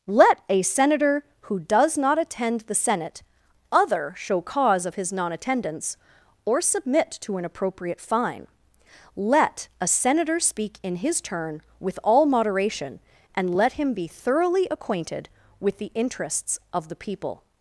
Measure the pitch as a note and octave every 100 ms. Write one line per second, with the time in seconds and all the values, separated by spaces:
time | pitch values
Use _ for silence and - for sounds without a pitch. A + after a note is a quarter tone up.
0 | - G#3 G4 - - F#3+ F3+ - C#4 D4+
1 | C#4+ C#4+ _ _ - G3 D#3 G#3+ D#4 D4+
2 | C4+ D#4 E4 - A#3 A#3 - G3+ - F#3+
3 | D#3+ - _ _ _ _ _ C4 F#4+ F3+
4 | D3 F#3 - F#3 - C#4+ B3+ F#3+ F3 F3+
5 | F#3 F#3+ F3 E3 - C4 E3 D#3 - -
6 | _ _ _ _ - C4+ - G4+ B3+ D4+
7 | - - - F#3 E3+ - F#3+ - F3 -
8 | - A3+ G#3+ A#2 - _ _ _ _ -
9 | - - G#3 D4 - - - _ F#3 -
10 | B3 D4+ D#4 E4 - - G#3+ - F#3 F3+
11 | B3 E4+ - E3+ D#3+ D#3 _ _ F#3 -
12 | - B3 D#4 B3 G#3+ F#3+ G3+ - C#3 -
13 | _ _ _ - F#3 F3+ A#3+ - C#4+ G3
14 | E3+ - - C#4+ F4+ F#4 F#4 D#4 - F#3
15 | D#3+ D3 D3 _ _ _ G3 - G#3 A3+
16 | A#3+ - D#3 - - - _ F3+ D#3+ E3+
17 | - F#3+ D3 F#2+ _ _